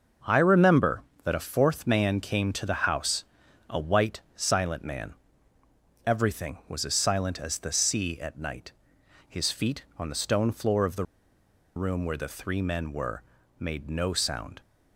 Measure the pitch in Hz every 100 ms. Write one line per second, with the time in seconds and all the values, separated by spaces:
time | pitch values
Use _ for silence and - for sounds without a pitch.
0 | _ _ - 117 175 190 185 156 87 60
1 | - _ - 82 - - 143 156 - 110
2 | 101 101 - 104 98 98 98 92 - 73
3 | - - - _ _ _ - 85 78 101
4 | 110 - _ - - 98 90 80 76 67
5 | 53 - _ _ _ _ _ _ _ _
6 | - 110 113 - 82 - - 80 71 -
7 | - 98 92 87 80 - 82 - - 110
8 | 90 82 76 71 76 60 - _ _ _
9 | _ - _ 90 - - 110 143 - -
10 | 82 71 - 104 113 - 113 104 95 92
11 | 90 _ _ _ _ _ _ 87 95 90
12 | 85 78 71 - - 95 92 85 80 71
13 | 62 55 _ _ _ _ 87 76 73 78
14 | 90 87 - 64 50 - _ _ _